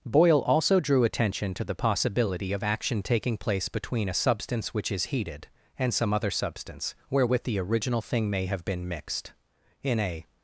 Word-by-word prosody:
Boyle 150 +4 +6
also 155 +9 +4
drew 140 -6 +3
attention 105 -4 0
to - - -4
the - - -4
possibility 100 -3 0
of 100 - -3
action 105 0 0
taking 115 +1 0
place 100 -2 -1
between 110 -6 -3
a 90 - -4
substance 120 0 0
which 105 -3 -2
is 95 -2 0
heated 105 - -5 0.3
and 125 -2 0
some 115 -3 +2
other 105 - 0
substance, - - -4
wherewith 125 -2 +2
the 110 -6 -1
original 115 +5 0
thing 110 -1 -1
may 95 -2 -1
have 90 -2 -4
been 90 -1 -4
mixed. 80 -5 -5 0.5
In 125 -5 +1
a 85 -6 -3
110 Hz, 180 wpm, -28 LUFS, 95-125 Hz, 0.5 s, Boyle